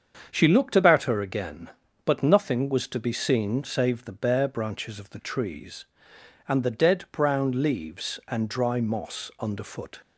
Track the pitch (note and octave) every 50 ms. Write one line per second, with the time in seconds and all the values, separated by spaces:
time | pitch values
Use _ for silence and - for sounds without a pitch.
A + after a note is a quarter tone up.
0 | _ _ _ - - - - - E3 D3+ F3 B3+ C4+ - - G3 F3+ F3+ D#3+ C#3
1 | - C3 A2+ G#2 G2+ F#2+ G2 G#2+ F#2+ D#2+ D#2 D#2 E2+ - - _ _ _ _ _
2 | _ - D3 - - C#3+ F#3 G3+ - - B2+ A#2+ C3+ C#3 C#3 B2+ - - - A#2+
3 | A2+ A#2+ A2 - - - C3+ A2+ G#2 G2+ A2+ C3+ C#3 - - - B2+ B2+ B2 A#2
4 | - - G2 - - A#2+ B2 C3 C#3 C3 - A#2+ A2 G#2+ G2 - - A#2 G#2+ G2+
5 | G2+ - - - - - - - A#2 F#2+ D2+ D2 - - - - - _ _ _
6 | _ - - - - - _ _ _ - C#3 C3+ B2 B2 A2+ - D#3+ E3+ F#3+ F3+
7 | - _ - - D3 C#3+ C#3 C#3 C3+ C3+ B2 B2 C#3+ D#3 C3 F#2 D#2 D#2+ E2 -
8 | - - - - _ - B2 A2+ A2 G#2 - B2+ B2 A#2+ B2 B2 A#2 G#2+ A2+ G#2
9 | D#2+ - - - - - - - - G#2+ G2+ G2+ G2+ - - - - - - -
10 | _ _ _